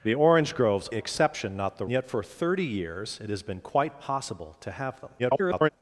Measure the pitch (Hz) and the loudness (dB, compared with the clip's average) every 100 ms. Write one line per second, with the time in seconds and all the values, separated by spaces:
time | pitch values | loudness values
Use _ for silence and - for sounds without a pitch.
0 | 107 123 156 165 147 - 113 101 - 110 | 0 4 6 6 4 2 2 2 -2 -6
1 | - - 151 - 104 98 98 - 104 127 | -6 0 0 0 -8 -4 -6 -4 -2 -2
2 | - 120 98 - 170 190 165 101 82 85 | -2 -6 -6 -6 -2 -2 -2 -4 -6 -8
3 | 107 - 107 104 90 92 - 143 151 - | -10 -10 -6 -6 -6 -10 -2 0 0 -4
4 | - 139 - 87 78 - - 95 135 - | -6 -6 -6 -10 -12 -12 -14 -8 -8 -10
5 | - - 123 - 185 180 156 _ | -20 -2 0 2 2 2 2 _